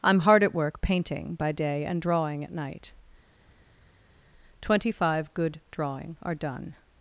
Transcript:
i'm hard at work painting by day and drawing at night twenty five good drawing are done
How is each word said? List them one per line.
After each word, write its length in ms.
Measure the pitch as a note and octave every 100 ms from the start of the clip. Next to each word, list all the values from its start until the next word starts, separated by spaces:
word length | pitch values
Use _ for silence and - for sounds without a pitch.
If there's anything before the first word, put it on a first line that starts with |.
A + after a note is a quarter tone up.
i'm 180 | - F#3+
hard 220 | E3+ G#3+
at 120 | G3+
work 260 | E3+ D3+ -
painting 540 | - F3+ - D3 -
by 160 | E3+ D3+
day 340 | D3+ D3+ C#3+
and 160 | D3+ F3
drawing 420 | E3 E3+ D3+ D3
at 80 | D3
night 420 | D#3+ C#3 - - - - - _ _ _ _ _ _ - _ _ _ _ - - -
twenty 300 | - G#3 A3+
five 420 | - E3+ D#3+ D#3
good 280 | - E3 D#3 _
drawing 460 | - D3 C3+ C#3 E3
are 140 | F3
done 400 | D#3 D3+ B2+ - - _ _